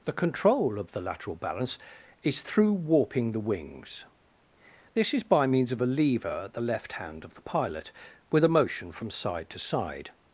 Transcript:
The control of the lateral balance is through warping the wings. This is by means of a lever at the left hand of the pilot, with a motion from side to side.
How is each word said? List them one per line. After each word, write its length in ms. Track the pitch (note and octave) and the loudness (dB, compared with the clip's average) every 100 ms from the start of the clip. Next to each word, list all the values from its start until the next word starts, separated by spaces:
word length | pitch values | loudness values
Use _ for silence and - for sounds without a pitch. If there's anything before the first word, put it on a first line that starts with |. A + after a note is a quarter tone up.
The 80 | - | -4
control 640 | - F3 - G3 C4+ D3 G2+ | 0 -2 4 4 4 0 -2
of 140 | F2+ | -6
the 80 | G2+ | -6
lateral 340 | F2+ E2+ - | -6 -6 -8
balance 420 | E2 F2 E2+ B2+ - - - - _ | -6 -6 -4 -6 -6 -14 -20 -20 _
is 180 | D3+ C3 | -4 -4
through 320 | - - G#3+ | 0 2 4
warping 580 | G3+ D#3 D#3+ A#2+ C3+ A#2 | 2 2 2 4 0 0
the 80 | G#2+ | -2
wings. 640 | G#2+ F#2+ D2 C#2 - - - _ _ _ _ _ - - _ | -2 -4 -4 -14 -16 -18 -20 _ _ _ _ _ -20 -20 _
This 200 | - G#3+ | 0 0
is 100 | C#4 | 0
by 240 | - E3 C3+ | 4 4 6
means 240 | C3 B2 | 4 2
of 100 | B2 | 0
a 40 | |
lever 600 | B2 C3+ D3+ A#2+ F2 D#2 | 0 2 2 2 -2 -6
at 80 | G2 | -8
the 80 | - | -6
left 320 | A#2+ A2+ - | -4 -4 -6
hand 300 | - E2+ D#2+ | -10 -10 -10
of 120 | - | -14
the 60 | - | -16
pilot, 520 | - E3 A#2 D#2 - - - - _ | -4 -2 -2 -4 -10 -18 -20 -20 _
with 100 | D#3 | 4
a 60 | D#3+ | 6
motion 440 | E3 B2+ - F2+ | 6 4 -2 -10
from 180 | - A2 | -10 -8
side 400 | - G#2 F2 E2 | -4 -4 -4 -8
to 80 | F2+ | -10
side. 520 | - C#3 F2 C#2+ - _ _ | -4 -2 -2 -6 -14 _ _